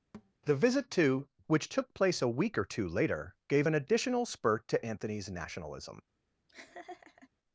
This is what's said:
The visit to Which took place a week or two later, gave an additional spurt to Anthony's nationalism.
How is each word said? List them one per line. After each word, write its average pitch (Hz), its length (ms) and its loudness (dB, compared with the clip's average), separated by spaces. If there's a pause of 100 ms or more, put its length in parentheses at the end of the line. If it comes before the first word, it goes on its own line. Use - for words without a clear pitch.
(460)
The 147 80 4
visit 247 360 2
to 139 400 2 (160)
Which 156 220 2
took - 240 -2
place 190 280 2
a 131 60 2
week 139 300 0
or 101 80 0
two 95 240 -4
later, 90 480 -2 (100)
gave 143 220 4
an 160 80 2
additional 240 500 0
spurt 110 440 0
to - 140 0
Anthony's 107 480 -6
nationalism. 76 680 -10 (1500)